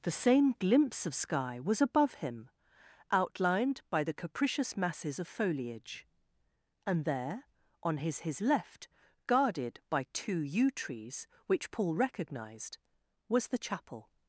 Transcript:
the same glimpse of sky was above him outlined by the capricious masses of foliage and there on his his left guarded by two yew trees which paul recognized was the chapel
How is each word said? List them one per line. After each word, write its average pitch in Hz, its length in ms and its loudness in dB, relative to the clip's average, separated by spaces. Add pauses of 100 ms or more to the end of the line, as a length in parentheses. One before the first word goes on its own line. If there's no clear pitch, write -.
the - 220 -4
same 269 280 8
glimpse 240 520 4
of 147 80 -4
sky 127 460 -4
was 180 200 0
above 285 360 4
him 117 340 -8 (600)
outlined 190 800 0
by 156 120 0
the 151 120 -4
capricious - 600 -2
masses 170 440 -4
of 185 80 -6
foliage 131 800 -4 (800)
and 170 180 2
there 147 400 -2 (380)
on 160 140 0
his 147 240 -4
his 156 200 -6
left 240 480 0 (400)
guarded 208 600 0
by 139 240 0
two 180 260 -2
yew 180 320 2
trees - 560 -10 (200)
which - 220 2
paul 170 260 0
recognized 127 840 -4 (500)
was 233 200 0
the 240 120 -4
chapel - 500 -8 (200)